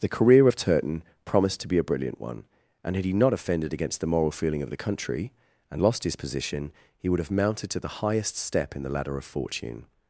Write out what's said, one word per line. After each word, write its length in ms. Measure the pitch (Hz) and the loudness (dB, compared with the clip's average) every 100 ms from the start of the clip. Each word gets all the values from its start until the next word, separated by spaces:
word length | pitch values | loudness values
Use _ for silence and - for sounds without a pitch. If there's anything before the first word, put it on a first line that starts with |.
The 80 | - | -2
career 380 | - 117 131 135 | 4 8 10 8
of 100 | - | 4
Turton 480 | - 78 69 82 - _ - | 2 2 2 -6 -8 _ 0
promised 340 | 104 98 - | 2 4 0
to 80 | 78 | 0
be 100 | 87 | 0
a 60 | |
brilliant 360 | 78 67 64 - | 2 -2 -2 -6
one; 260 | 57 57 - _ _ _ | -10 -10 -14 _ _ _
and 120 | - 95 | -4 -2
had 100 | 92 | 0
he 80 | |
not 200 | 98 127 | 2 2
offended 400 | 117 - 85 78 | 2 0 -2 -2
against 260 | - 80 - | -4 -4 -2
the 80 | 80 | 0
moral 240 | 82 78 | 2 2
feeling 300 | - 80 76 | 0 -2 -2
of 80 | 69 | -4
the 80 | - | -6
country, 560 | - 101 - 62 113 _ _ _ _ | -6 -6 -4 -6 -6 _ _ _ _
and 120 | 78 | 2
lost 260 | 101 117 | 2 2
his 100 | 85 | -4
position, 560 | - 69 69 - 73 73 _ _ _ | -6 -6 -6 -4 -6 -8 _ _ _
he 120 | 92 | -2
would 100 | 87 | -2
have 120 | 78 | 0
mounted 400 | 98 104 107 95 | 0 0 -2 -6
to 80 | 90 | -8
the 80 | 82 | -8
highest 500 | - 104 110 104 - | -4 -2 -2 -2 -4
step 380 | - 87 71 69 | -2 -2 -2 -6
in 80 | |
the 60 | 67 | -4
ladder 280 | 69 69 69 | -4 -4 -6
of 60 | |
fortune. 640 | - 71 60 - 58 57 62 _ | -6 -8 -6 -8 -10 -12 -16 _